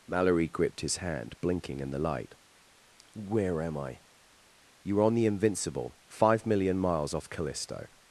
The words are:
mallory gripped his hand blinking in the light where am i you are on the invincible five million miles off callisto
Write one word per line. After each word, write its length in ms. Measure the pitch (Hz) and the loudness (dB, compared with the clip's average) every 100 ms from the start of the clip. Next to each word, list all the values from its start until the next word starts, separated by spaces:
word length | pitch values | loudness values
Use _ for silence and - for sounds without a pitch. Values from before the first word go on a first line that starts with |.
| - | -2
mallory 400 | 87 92 85 82 | 2 4 4 2
gripped 340 | - 82 - | 0 -2 0
his 160 | 73 - | -6 -4
hand 420 | 90 71 57 - | -4 -6 -8 -4
blinking 380 | 87 90 - 67 | -2 -2 -4 -8
in 120 | 67 | -6
the 80 | 69 | -2
light 360 | 80 67 53 - _ - _ _ _ _ - | -2 -2 -6 -16 _ -20 _ _ _ _ -18
where 460 | 107 98 110 92 82 | -14 -2 0 0 -2
am 160 | 82 76 | -4 -6
i 240 | 67 60 - _ _ _ _ _ _ _ | -8 -12 -20 _ _ _ _ _ _ _
you 160 | - 101 | -2 2
are 40 | |
on 100 | 110 | 4
the 120 | 113 | 4
invincible 720 | 113 101 110 92 - 69 60 - _ | 2 4 2 2 -4 -6 -8 -12 _
five 360 | - 110 113 | 2 4 4
million 320 | 113 104 95 92 | 2 2 2 2
miles 360 | 92 82 73 | 2 2 0
off 160 | 80 - | -4 -6
callisto 580 | - 76 64 - - - - _ | -6 -4 -6 -10 -10 -12 -20 _